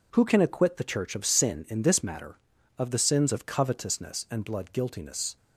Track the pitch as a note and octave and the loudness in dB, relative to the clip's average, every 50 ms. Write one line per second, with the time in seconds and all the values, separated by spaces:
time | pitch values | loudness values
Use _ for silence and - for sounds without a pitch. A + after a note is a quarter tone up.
0 | _ _ - A#3 A#3+ A#3 - G#3 F3 D3 - - F3+ F3 - - - - - G#2+ | _ _ 4 4 4 6 6 6 6 4 4 2 2 2 2 -4 -8 -4 -4 -6
1 | F#2 - - G#2 - - - - C#3+ A#2 E2 D2+ - - A2+ A2 A2 D#3+ F#3 - | -6 -6 -8 -6 -2 2 2 4 4 2 0 -4 -8 -6 -6 0 2 2 2 2
2 | - F#2+ D2+ - D2 D2+ - _ _ _ _ _ _ _ _ - C3 B2 B2+ A#2 | 0 -4 -8 -10 -12 -14 -16 _ _ _ _ _ _ _ _ -6 -4 -2 0 0
3 | - - D3 C#3+ D3 C3+ A2 G2+ - - - - C#3 C3 B2 - - G2 - - | 2 2 4 4 2 2 0 -4 -6 -4 0 0 0 0 -2 -4 -4 -6 -6 -6
4 | F2 E2 - - - _ A#2 A2 G2 - A2 G2 F#2+ - - B2+ B2 B2+ - - | -8 -10 -10 -12 -10 _ -6 -6 -4 -4 -6 -6 -6 -6 -4 -4 -4 -4 -6 -10
5 | D#2 C#2+ C#2+ - - - - _ _ _ _ | -12 -10 -8 -8 -8 -8 -8 _ _ _ _